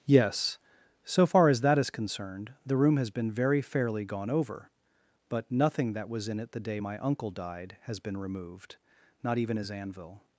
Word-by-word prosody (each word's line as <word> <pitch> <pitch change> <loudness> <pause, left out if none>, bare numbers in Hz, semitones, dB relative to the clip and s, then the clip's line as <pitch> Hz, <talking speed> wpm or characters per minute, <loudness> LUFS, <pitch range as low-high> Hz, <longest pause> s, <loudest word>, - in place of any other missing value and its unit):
'Yes; 130 -8 +5 0.5
so 185 - +5
far 175 -2 +8
as 130 -5 +3
that 145 +1 +6
is 135 -3 +2
concerned, 100 +1 -7
the 135 0 +1
room 145 +2 +6
has 130 -4 -1
been 115 +1 -3
very 130 +5 +2
fairly 120 -6 -2
gone 100 +1 -6
over, 155 +1 -2 0.6
but 115 -1 -4
nothing 140 -2 +1
that 110 +1 -7
was 115 -2 -5
in 110 -1 -4
it 115 - -9
the 115 - -7
day 105 -1 -5
my 105 0 -6
uncle 130 -3 -2
died 90 0 -10
has 110 -4 -8
been 100 -2 -7
removed, 95 -2 -10 0.5
not 120 0 -1
even 115 -1 -1
his 105 -1 -5
anvil.' 100 -2 -11
110 Hz, 190 wpm, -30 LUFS, 100-130 Hz, 0.6 s, far